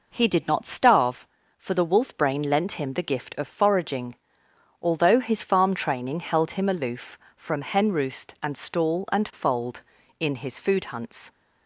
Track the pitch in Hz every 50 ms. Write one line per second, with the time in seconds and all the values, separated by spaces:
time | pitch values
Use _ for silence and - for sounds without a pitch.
0 | _ _ - - 240 208 - 165 - - 151 - - - - - - 247 214 156
1 | 123 123 123 - - _ _ _ _ _ _ _ _ - 185 175 175 160 175 214
2 | 269 - - - 151 135 135 143 147 143 143 151 175 196 - - 151 135 131 -
3 | 175 - 139 123 - - - - 147 - - - 202 208 202 185 156 - 143 127
4 | 123 123 123 _ _ _ _ _ _ _ _ _ _ _ _ _ - 170 165 151
5 | 175 175 220 254 247 226 220 - - - 196 185 190 196 190 - - 160 139 123
6 | 123 127 143 170 - - 170 160 160 156 - 190 190 196 190 170 139 120 123 123
7 | - - - _ _ - _ _ - - 160 143 143 - - 196 208 214 185 156
8 | 139 131 - - - - - _ - 147 143 - - - - 175 165 160 160 180
9 | 190 - - 208 214 - - - - 151 127 120 120 123 117 - _ _ _ _
10 | _ _ _ _ 165 147 139 117 147 131 - - - 196 196 190 - - - 117
11 | 117 - - - - - _ _ _ _ _ _ _